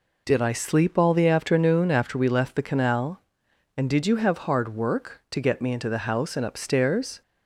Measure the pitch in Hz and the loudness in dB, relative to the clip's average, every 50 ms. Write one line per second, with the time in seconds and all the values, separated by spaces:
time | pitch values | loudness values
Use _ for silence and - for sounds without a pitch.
0 | _ _ _ _ _ - 135 120 120 117 117 - - - - 156 165 175 - - | _ _ _ _ _ 0 2 2 2 -2 -2 -4 -6 0 2 2 2 2 2 2
1 | 170 170 170 170 170 165 160 160 - - 165 160 165 165 165 165 180 180 156 123 | 2 4 4 4 4 4 2 2 2 2 2 4 4 4 2 2 2 2 2 0
2 | 123 - - 131 127 127 123 123 131 - _ - 135 - 143 135 127 123 120 120 | 0 -2 -2 0 0 2 2 2 0 0 _ -6 -4 -2 -2 0 2 2 0 0
3 | 127 147 185 - _ _ _ _ _ _ _ _ _ _ _ - 135 127 139 147 | -2 -4 -8 -12 _ _ _ _ _ _ _ _ _ _ _ -6 -4 0 0 0
4 | 147 196 233 220 220 202 170 - - - 143 127 117 110 107 110 113 117 160 269 | 2 0 0 2 2 0 0 -2 -2 -2 0 0 -2 -4 -4 -4 -2 -2 -2 -4
5 | - - - - _ _ - 143 127 135 117 - 123 127 123 120 - 113 113 113 | -6 -10 -20 -20 _ _ -8 -2 0 0 0 0 -2 -4 -4 -4 -4 -4 -4 -4
6 | - 110 113 117 123 117 - - 123 107 _ - - - 143 131 127 131 170 233 | -4 -2 -2 -2 -2 -4 -4 -6 -6 -6 _ -10 -6 -2 0 0 2 2 0 -2
7 | 262 - - - _ _ _ _ _ | -4 -6 -12 -16 _ _ _ _ _